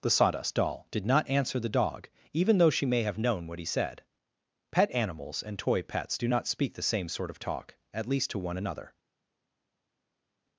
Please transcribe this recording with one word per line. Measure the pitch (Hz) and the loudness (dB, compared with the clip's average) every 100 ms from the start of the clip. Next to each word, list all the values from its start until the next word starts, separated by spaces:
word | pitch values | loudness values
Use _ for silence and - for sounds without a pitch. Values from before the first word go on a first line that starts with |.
The | 120 | 2
Sawdust | - 104 78 - | 4 4 4 -2
Doll | - 85 69 - | 0 0 -2 -4
did | 113 | -4
not | 98 139 127 | 2 2 2
answer | 139 131 127 | 0 0 -2
the | 110 | 0
dog, | 127 95 58 - _ _ | 0 0 -2 -16 _ _
even | 156 185 196 | 0 4 6
though | 165 | 6
she | - 135 | 6 2
may | 123 | 2
have | 107 95 | 0 2
known | 120 98 | 2 0
what | 82 85 | -2 -6
he | |
said. | 80 131 80 - _ _ _ _ _ _ _ | -2 -2 -2 -4 _ _ _ _ _ _ _
Pet | - 202 | 2 2
animals | 123 107 80 71 - | 2 -2 -4 -8 -8
and | 107 104 | -6 -4
toy | - 104 | 0 0
pets | - 95 - - | 0 -6 -4 -2
do | 117 | 0
not | 120 - | 0 -2
speak | - 139 - | -2 -4 -2
the | |
same | - 107 87 | -2 -2 -4
sort | - 87 | -6 -6
of | 85 | -6
talk, | - 73 - _ _ | -6 -6 -8 _ _
at | 107 110 | -8 -2
least | 135 - | -2 -2
to | 101 | -2
one | 90 90 | -2 -2
another. | 98 76 52 _ _ _ _ _ _ _ _ _ _ _ _ _ _ _ _ | -4 -6 -10 _ _ _ _ _ _ _ _ _ _ _ _ _ _ _ _